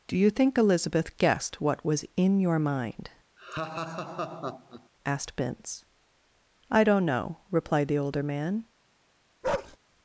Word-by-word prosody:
"Do - - -2
you 205 +3 +6
think 265 +3 +3
Elizabeth 175 -6 +3
guessed 175 - +2
what 150 -1 0
was 150 -2 0
in 190 +2 +4
your 175 -4 +3
mind?" 140 -7 -3 1.9
asked 140 0 -3
Bince. - - -5 0.8
"I 220 0 +7
don't 200 -4 +5
know," 145 +4 -2
replied 160 -4 +1
the 145 - +1
older 140 0 -1
man. 155 +10 -3
165 Hz, 115 wpm, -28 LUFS, 145-195 Hz, 1.9 s, I